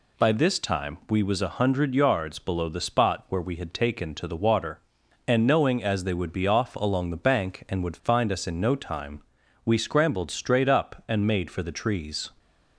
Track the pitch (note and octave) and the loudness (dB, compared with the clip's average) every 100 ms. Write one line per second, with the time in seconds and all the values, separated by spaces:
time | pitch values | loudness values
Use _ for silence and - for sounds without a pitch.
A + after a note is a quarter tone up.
0 | _ _ A2+ A2 E3 - - E2 D2 D#2 | _ _ 2 4 2 0 -2 -4 -4 -10
1 | - A2 G2 F#2+ F#2 - B2+ C3+ D3 C3 | -2 0 2 0 -2 0 2 2 0 2
2 | C#3+ F2+ D#2+ D2+ - E2+ E2 E2+ - - | 2 2 -2 -6 -4 -2 -2 -4 -2 2
3 | A2+ E2+ _ F#2+ F2 F2 E2+ - A#2+ A#2 | 2 0 _ -4 -4 -6 -8 -2 -2 -2
4 | E2 D2+ E2 E2 G#2+ G#2 D#2+ - _ _ | -8 -6 -8 -2 2 2 -2 -12 _ _
5 | _ _ - A#2 A#2 D#3+ C#3 B2 G2+ G2 | _ _ 0 2 4 4 2 0 0 -2
6 | F#2 F2 F2 F2+ F#2 A2 B2 - G#2 F#2 | -2 -2 -2 -2 2 2 0 -2 0 0
7 | F2 E2+ C3 B2 F#2+ - - F#2+ F2 D#2+ | -2 0 2 2 -2 -8 -4 -2 -2 -2
8 | - A#2+ A2+ F#2 - E2+ G#2+ C#3 - D2+ | 0 0 0 -2 -4 -2 0 -2 -4 -8
9 | C#2+ D2 _ _ _ _ - A2+ - D3 | -8 -14 _ _ _ _ 0 0 2 2
10 | D#3+ G2 E2+ - - B2 C3+ B2+ - - | 2 0 -4 -6 0 2 4 2 0 -14
11 | - A2 G#2 G#2 E2+ - E2 D#2 A2+ G2 | -2 0 2 0 -2 -6 -6 -4 -4 -4
12 | D2+ D#2 - _ _ _ _ | -6 -10 -10 _ _ _ _